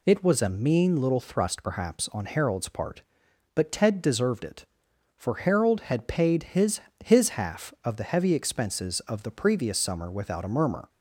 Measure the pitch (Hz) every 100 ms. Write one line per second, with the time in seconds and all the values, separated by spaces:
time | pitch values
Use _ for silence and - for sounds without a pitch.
0 | - 196 180 147 101 95 135 165 185 165
1 | 131 127 - - 98 - - 98 87 -
2 | - 107 101 151 139 95 - - 82 -
3 | _ _ _ _ _ - 156 - 208 196
4 | 160 117 123 117 78 - - _ _ _
5 | _ _ - 220 180 208 226 220 - 123
6 | - - 165 165 - 180 208 - - _
7 | - 240 233 - 90 80 - - 123 110
8 | 104 175 185 156 - - 107 - 92 85
9 | - 107 110 - 202 214 117 92 - 90
10 | 87 98 104 82 95 127 156 73 - _